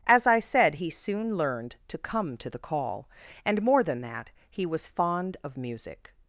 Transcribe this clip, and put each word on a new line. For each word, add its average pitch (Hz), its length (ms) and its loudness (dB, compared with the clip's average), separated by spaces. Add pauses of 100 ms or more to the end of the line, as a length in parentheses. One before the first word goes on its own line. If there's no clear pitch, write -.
As 240 200 6
I 226 120 6
said, 214 360 4
he 160 160 -4
soon 208 460 -4
learned 127 400 -2 (120)
to 165 100 -10
come 170 400 -4
to 123 120 -8
the 120 100 -10
call; 120 500 -6 (360)
and 208 160 0
more 254 220 6
than 123 180 -2
that, 117 300 -10 (180)
he 185 160 -4
was 160 220 -2
fond 180 560 -2
of 131 140 -8
music. 120 560 -10 (140)